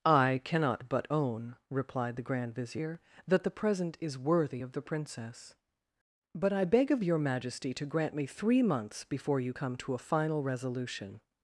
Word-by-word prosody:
"I 130 -5 +7
cannot 140 -7 +1
but 130 -2 0
own," 120 -5 -1
replied 130 -3 -2
the 130 - -5
grand 120 -2 -3
vizier, 155 +7 -5 0.3
"that 185 0 +5
the 195 - 0
present 185 -6 0
is 155 -5 -5
worthy 140 -3 +2
of 130 0 -9
the 145 - -5
princess; 125 -7 -8 0.8
but 195 +1 +2
I 195 -1 +3
beg 245 - +5
of 270 -8 +4
your 170 -3 +3
majesty 125 -2 -2
to 145 +3 -5
grant 155 +1 0
me 145 -2 -2
three 235 - +3
months 125 - 0
before 140 -1 -1
you 125 0 -3
come 125 -1 -4
to 130 0 -4
a - - -3
final 155 +1 +1
resolution. 125 -5 -4
135 Hz, 180 wpm, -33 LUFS, 125-160 Hz, 0.8 s, I